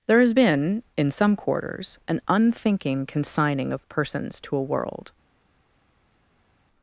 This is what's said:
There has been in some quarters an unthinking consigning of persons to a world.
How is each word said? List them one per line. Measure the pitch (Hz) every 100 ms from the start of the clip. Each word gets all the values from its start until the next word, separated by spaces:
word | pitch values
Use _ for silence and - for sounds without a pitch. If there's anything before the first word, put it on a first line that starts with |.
| -
There | 226
has | 247
been | 226 233 143 151 214 _ -
in | 143
some | - 208
quarters | 202 - 139 - - 190 - -
an | 165 -
unthinking | 196 233 233 214 196 143 135 135
consigning | 147 147 - 147 139 131
of | 131 _
persons | - 143 147 - -
to | - 143
a |
world. | 135 139 - 50 - _ _ _ _ _ _ _ _ _ _ _ _ _ _ _ _ _